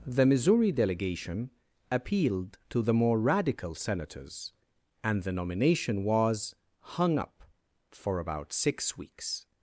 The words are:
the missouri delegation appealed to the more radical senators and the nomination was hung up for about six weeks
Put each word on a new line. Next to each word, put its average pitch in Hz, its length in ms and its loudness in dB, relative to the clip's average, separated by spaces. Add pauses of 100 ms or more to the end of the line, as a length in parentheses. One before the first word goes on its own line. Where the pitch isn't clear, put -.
the 131 200 2
missouri 170 460 4
delegation 95 800 -2 (400)
appealed 113 640 -2 (140)
to 120 100 2
the 113 120 2
more 117 260 4
radical 127 560 0
senators - 760 -8 (520)
and 107 180 0
the 92 100 -2
nomination 98 720 0
was 110 520 0 (240)
hung 170 400 0
up - 260 -6 (480)
for 92 300 -4
about 78 320 -6
six - 440 -4
weeks - 500 -12 (160)